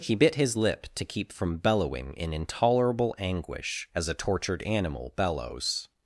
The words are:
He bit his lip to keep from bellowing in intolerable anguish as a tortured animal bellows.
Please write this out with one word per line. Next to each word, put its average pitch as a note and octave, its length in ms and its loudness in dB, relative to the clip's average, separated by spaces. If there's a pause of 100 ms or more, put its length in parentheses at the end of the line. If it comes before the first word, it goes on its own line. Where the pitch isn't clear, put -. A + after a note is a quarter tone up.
He A#2 140 0
bit D3+ 200 6
his C3 220 2
lip A2 380 2
to - 100 -6
keep - 260 -6
from E2+ 260 -2
bellowing D2 580 2
in E2 180 -4
intolerable A#2+ 840 2
anguish - 760 -4
as E2+ 140 0
a E2 60 -2
tortured F#2 500 -2
animal E2 520 -2
bellows. C2 720 -2 (180)